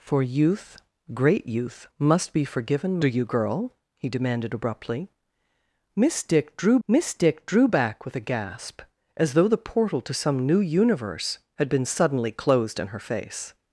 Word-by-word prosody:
For 140 -2 0
youth, 150 - 0 0.3
great 135 +6 +3
youth, 120 0 -6
must 160 +4 +2
be 155 - +2
forgiven 145 +8 -2
are - - +6
you, 125 -1 -1
girl?" 125 - -2 0.2
he 135 - -5
demanded 125 -2 -3
abruptly. 120 - -6 0.8
Miss 265 +11 +2
Dick 155 -3 +1
drew 230 +7 +5
miss 275 +11 +2
Dick 160 -3 +1
drew 235 +8 +5
back 115 - 0
with 130 - -10
a 135 - -4
gasp, 105 -6 -7 0.3
as 160 -2 +1
though 170 +5 +6
the 220 -1 +3
portal 220 - -1
to 140 - -8
some 130 -1 0
new 170 +8 +4
universe 185 - 0 0.2
had 150 - 0
been 135 -1 +1
suddenly 130 - +1
closed 115 -2 +1
in - - -5
her - - -10
face. - - -7
145 Hz, 165 wpm, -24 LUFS, 125-180 Hz, 0.8 s, are